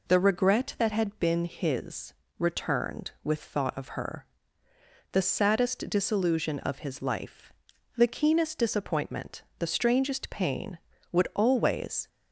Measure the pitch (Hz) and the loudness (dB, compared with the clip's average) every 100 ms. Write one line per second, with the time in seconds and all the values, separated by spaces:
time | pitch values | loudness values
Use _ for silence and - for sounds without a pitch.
0 | _ 180 196 180 190 214 262 - 220 214 | _ 4 4 4 4 4 0 -2 0 2
1 | 214 - 165 170 170 - 160 123 - - | -2 0 0 2 -2 -2 0 0 -4 -12
2 | - _ _ _ 170 - - 131 - - | -14 _ _ _ -2 -2 -2 -2 -2 -6
3 | - _ 151 156 - 147 131 - 131 - | -12 _ -4 -4 -2 -2 -2 -4 -8 -8
4 | - - _ _ _ _ _ _ _ _ | -6 -8 _ _ _ _ _ _ _ _
5 | _ 196 - - 202 220 247 - - 202 | _ 0 0 0 2 2 0 -2 -2 -2
6 | - 208 180 165 156 147 - 139 143 131 | 0 0 2 0 -2 -4 -4 -6 -8 -4
7 | 131 101 - - - - _ _ _ - | -4 -4 -6 -16 -20 -20 _ _ _ 2
8 | 233 - 302 320 320 - 233 - - 151 | 2 4 2 4 0 -2 0 0 -2 -4
9 | - 123 - - _ _ 165 - 240 254 | -2 -8 -10 -16 _ _ -4 0 2 2
10 | 269 262 - - 170 127 50 175 _ _ | 0 -4 -8 -2 -2 -2 -6 -12 _ _
11 | _ 170 - - 226 262 147 85 - - | _ 0 2 2 2 4 2 0 -4 -8
12 | - _ _ | -10 _ _